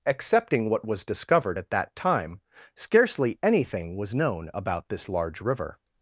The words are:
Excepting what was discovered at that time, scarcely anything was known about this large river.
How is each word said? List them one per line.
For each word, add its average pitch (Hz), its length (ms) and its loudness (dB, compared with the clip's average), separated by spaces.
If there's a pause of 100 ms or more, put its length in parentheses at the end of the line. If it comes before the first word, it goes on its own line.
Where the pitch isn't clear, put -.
Excepting 139 640 2
what 107 160 2
was 107 220 -4
discovered 104 540 0
at 92 140 -8
that - 260 -2
time, 98 440 -2 (360)
scarcely 214 680 2
anything 117 540 0
was 101 180 -6
known 107 400 -2
about 90 360 -6
this 95 180 -6
large 85 320 -2
river. 101 400 -4 (220)